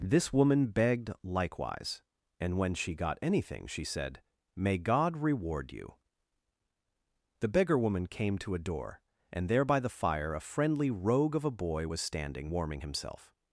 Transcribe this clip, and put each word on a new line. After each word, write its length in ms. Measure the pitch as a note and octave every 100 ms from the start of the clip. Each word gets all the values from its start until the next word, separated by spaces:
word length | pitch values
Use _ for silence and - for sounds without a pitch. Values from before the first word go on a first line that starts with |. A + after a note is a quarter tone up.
This 300 | F#2+ D3+ -
woman 360 | C3+ C#3 C#3+ B2+
begged 420 | G2+ A#2 A#2+ A2 -
likewise, 800 | F#2+ F#2 F2 - A#1+ G1+ - - _ _ _ _
and 180 | F2+ F2+
when 160 | F#2
she 220 | F2 -
got 240 | D#2+ E2 D2
anything 460 | D#3 F#3+ - A1 G1+
she 160 | -
said, 400 | D2+ - C#2 C2+ _ _ _
"May 240 | - G2 F#2
God 380 | F2 B2+ E3+ D#3+
reward 540 | D3+ C#3 E2 D2+ C2
you." 220 | A#1 G1+ - _ _ _ _ _ _ _ _ _ _ _ _ _ _
The 140 | A2
beggar 240 | E3 F#3 C#3+
woman 300 | A2+ F#2+ F2
came 320 | - G#2 G2
to 160 | -
a 40 | F2+
door, 440 | E2+ D#2 G#1+ - _ _ _
and 160 | - F2+
there 160 | A#2+
by 160 | C#3 D3
the 140 | B2
fire 400 | - F2+ D2+ D#2
a 60 | D#2
friendly 500 | - - D3+ D3 C#3+
rogue 460 | G#2 F#2+ B2+ D#3
of 100 | D3+
a 60 | D3
boy 360 | A2+ F2 D#2
was 160 | D#2+ E2+
standing 520 | - D#2+ C#2+ C2+ D2+
warming 320 | E2+ D#2+ D2
himself. 560 | D2+ C#2 - - - _ _